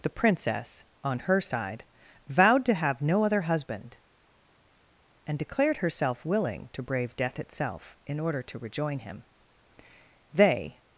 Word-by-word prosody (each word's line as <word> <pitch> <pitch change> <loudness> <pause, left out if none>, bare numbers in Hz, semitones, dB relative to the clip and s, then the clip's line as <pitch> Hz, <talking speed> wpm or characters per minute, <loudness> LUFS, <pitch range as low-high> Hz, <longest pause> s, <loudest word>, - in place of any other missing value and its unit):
The - - -1
Princess, 215 -8 +1 0.2
on 135 -3 -2
her 190 +8 +3
side, 110 - -3 0.4
vowed 215 - +7
to 240 - +5
have 145 - -1
no 175 +9 +3
other 210 -1 +3
husband, 135 - -4 1.3
and 150 -1 -3
declared 275 - 0
herself 155 -8 0
willing 200 +4 -2
to 130 - -7
brave 125 -2 -4
death 130 0 -2
itself - - -5
in 145 +1 -6
order 155 -5 -2
to - - -10
rejoin 140 +5 -4
him. 100 -6 -14 1.1
They - - +4
150 Hz, 135 wpm, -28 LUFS, 125-190 Hz, 1.3 s, vowed